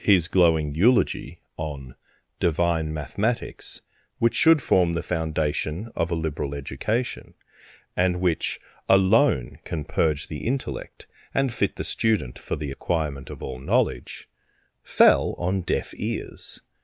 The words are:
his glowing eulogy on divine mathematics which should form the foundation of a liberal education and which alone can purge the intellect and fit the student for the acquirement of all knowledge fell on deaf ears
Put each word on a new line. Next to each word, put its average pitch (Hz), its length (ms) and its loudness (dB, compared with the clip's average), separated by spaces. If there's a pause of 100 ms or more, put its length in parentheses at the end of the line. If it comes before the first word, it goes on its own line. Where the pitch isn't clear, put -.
his 95 240 4
glowing 80 460 4
eulogy 85 680 2 (160)
on 69 360 -6 (460)
divine 82 520 0
mathematics - 880 -4 (360)
which 117 160 2
should 160 260 4
form 90 340 2
the 82 100 -2
foundation 80 920 -2
of 85 140 0
a 87 60 0
liberal 76 400 -2
education 107 800 -6 (600)
and 90 240 0
which 87 400 0 (300)
alone 95 760 2
can 80 220 -4
purge 80 420 0
the 80 220 -4
intellect 73 580 -4 (280)
and 135 200 0
fit - 220 0
the - 80 -6
student 87 560 0
for - 160 -2
the 73 160 -4
acquirement 76 640 -2
of 76 120 -8
all 65 160 -6
knowledge 73 680 -2 (560)
fell 92 540 4
on 92 240 0
deaf 69 340 -2
ears 82 680 -6 (220)